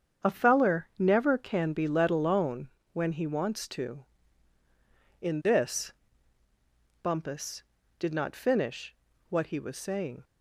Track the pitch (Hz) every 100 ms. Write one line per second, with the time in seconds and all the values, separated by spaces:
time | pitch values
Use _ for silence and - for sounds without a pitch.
0 | _ _ 196 - 240 269 233 165 - -
1 | 185 208 277 254 - 190 160 156 156 156
2 | 170 165 156 196 151 123 143 _ _ 170
3 | 165 156 156 147 196 214 - - 123 135
4 | 131 _ _ _ _ _ _ _ _ _
5 | _ _ 175 156 190 220 120 - - _
6 | _ _ _ _ _ _ _ _ _ _
7 | 175 165 156 147 - - _ _ _ _
8 | 170 160 143 - 254 247 123 - - _
9 | _ _ _ 170 156 151 135 135 - 196
10 | 160 123 - _